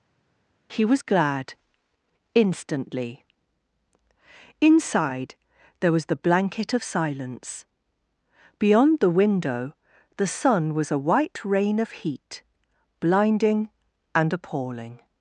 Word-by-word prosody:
He 220 Hz, -, +1 dB
was 270 Hz, +5 st, +2 dB
glad, 145 Hz, -, 0 dB, 0.8 s
instantly. 140 Hz, -, -1 dB, 1.4 s
Inside 160 Hz, -, +3 dB, 0.5 s
there 175 Hz, -2 st, +3 dB
was 165 Hz, -2 st, 0 dB
the 165 Hz, -, -2 dB
blanket 190 Hz, -, 0 dB
of 245 Hz, -2 st, 0 dB
silence; 140 Hz, -, -6 dB, 0.9 s
beyond 240 Hz, +10 st, +5 dB
the -, -, +4 dB
window 170 Hz, -8 st, 0 dB, 0.4 s
the 200 Hz, -, 0 dB
sun 175 Hz, -, +1 dB
was 155 Hz, +1 st, -2 dB
a 145 Hz, -, 0 dB
white 235 Hz, -, 0 dB
rain 200 Hz, +2 st, +1 dB
of 225 Hz, -, -2 dB
heat, 150 Hz, -6 st, -8 dB, 0.6 s
blinding 215 Hz, +4 st, +2 dB, 0.4 s
and 160 Hz, +1 st, +2 dB
appalling. 125 Hz, -8 st, -7 dB
175 Hz, 100 wpm, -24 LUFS, 145-215 Hz, 1.4 s, beyond